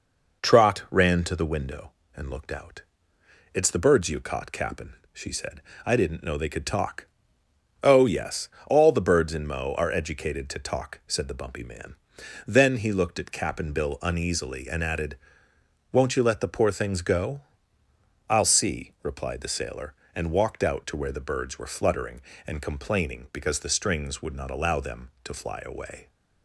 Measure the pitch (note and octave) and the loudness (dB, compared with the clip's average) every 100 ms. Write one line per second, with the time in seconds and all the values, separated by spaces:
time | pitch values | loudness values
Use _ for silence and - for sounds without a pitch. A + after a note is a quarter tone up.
0 | _ _ _ _ - A#2+ G#2+ G2 - F#2+ | _ _ _ _ 6 8 8 4 0 4
1 | F2+ F2 E2+ F2 D#2+ D#2 C2 C#2 - _ | 4 4 0 -2 -2 -4 -6 -10 -14 _
2 | _ - C2+ C2 - C#2+ - - _ _ | _ -14 -10 -10 -10 -12 -12 -20 _ _
3 | _ _ _ _ _ - F#2 F#2 C3+ C3+ | _ _ _ _ _ -2 0 4 6 6
4 | E2 C#2 - A#1+ - - A1+ - A1+ - | 4 -6 -6 -8 -8 -6 -6 -6 -14 -18
5 | _ - - - - - - - - A#2+ | _ -12 -10 -8 -10 -14 -20 -10 0 2
6 | F2 D#2+ - D2 D#2 - - G2+ F#2+ - | 2 -2 -6 -4 -4 -4 -4 -2 -2 -6
7 | - _ _ _ _ _ _ _ C#3 C3+ | -20 _ _ _ _ _ _ _ 6 8
8 | C3 C#2 - - - - - C#3+ D#3 B2+ | 6 2 -4 -10 -10 -16 2 8 8 6
9 | F#2+ E2+ D#2+ D#2+ D2 C2 C2 - E2+ E2+ | 4 4 4 -4 -4 -4 -4 -2 0 0
10 | D#2 D#2 - D#2+ C#2+ - - C2+ - - | -4 -6 -6 -6 -8 -10 -6 -8 -8 -16
11 | - - C2+ C2+ C2 C2+ A#1+ A1 - - | -6 -6 -6 -8 -10 -12 -14 -14 -18 -20
12 | _ - - - - G#2+ C3+ B2+ A2 G2 | _ -20 -18 -14 4 6 6 2 0 0
13 | F2 - - - E2 - D#2 D2 D2 D2 | 0 -2 -10 -6 -4 -4 -4 -2 -2 -2
14 | F2 E2+ E2+ E2+ B1+ C2 B1+ E2 E2 D#2+ | -2 0 -2 -2 -6 -10 -6 -4 -4 -4
15 | D2+ - _ _ _ _ _ _ _ B2+ | -6 -10 _ _ _ _ _ _ _ 2
16 | C3 C3+ A#2 G#2+ F#2 - G#2+ F#2+ G#2 F#2 | 4 4 2 2 -4 2 2 2 -2 -2
17 | F2 F2 G#2+ C#3+ _ _ _ _ _ _ | 0 0 0 -6 _ _ _ _ _ _
18 | _ _ - A2 F#2+ - G#2+ A#1+ - _ | _ _ 0 2 4 2 2 -4 -12 _
19 | D2 C#2 B1+ B1 B1+ - A1+ - C#2 _ | -10 -6 -8 -8 -8 -6 -6 -8 -12 _
20 | _ - E2 E2+ A2 - F2+ C#2 - D2+ | _ -6 0 2 2 0 -2 -2 -6 -6
21 | C#2 C2+ C2 C2+ B1+ - - - G2 D2 | -6 -6 -6 -6 -6 -10 -10 0 0 0
22 | A#1 A#1+ - - - D#2 - D2 - G#2 | -6 -12 -20 -18 -8 -6 -6 -8 -2 -2
23 | D2 A#1 B1 - D#2 D2 C#2+ - G#2+ D#2+ | -2 -8 -12 -6 -4 -4 -2 -2 -2 -2
24 | C#2+ C#2+ D#2+ C#2 C2 C2 E2 D2+ C2+ A#1 | -4 -8 -8 -8 -8 -2 0 0 -4 -10
25 | B1 _ - - - G1+ - C2 - - | -16 _ -14 -10 -8 -10 -10 -12 -12 -14
26 | - _ _ _ | -20 _ _ _